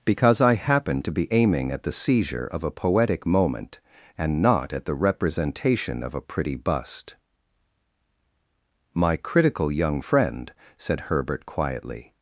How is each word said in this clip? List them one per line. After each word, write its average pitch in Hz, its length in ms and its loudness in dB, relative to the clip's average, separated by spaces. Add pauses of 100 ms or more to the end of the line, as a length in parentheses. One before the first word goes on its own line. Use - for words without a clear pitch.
Because 117 380 4
I 123 140 6
happened 101 500 -2
to 90 60 -4
be 80 180 -2
aiming 90 420 4
at 67 120 -6
the 82 80 -2
seizure 73 560 0
of 82 160 -6
a 76 80 -2
poetic 95 560 0
moment, 80 520 0 (380)
and 80 240 0
not 90 320 2
at 67 120 -6
the 78 100 -2
representation 82 1080 -2
of 64 120 -8
a 67 60 -4
pretty 71 340 -4
bust, - 600 -6 (1800)
my 85 240 2
critical 147 540 0
young 76 300 0
friend," 65 540 -2 (240)
said - 240 -4
Herbert 71 440 -4
quietly. 60 760 -6